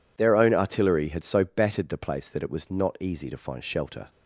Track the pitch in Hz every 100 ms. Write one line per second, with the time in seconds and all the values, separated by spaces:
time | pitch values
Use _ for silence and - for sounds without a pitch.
0 | _ - 110 107 113 92 95 - 98 82
1 | 76 82 - 101 92 - 107 - 78 -
2 | - 69 - 73 - 78 - 95 95 -
3 | 92 80 71 - - 64 - - 71 -
4 | - _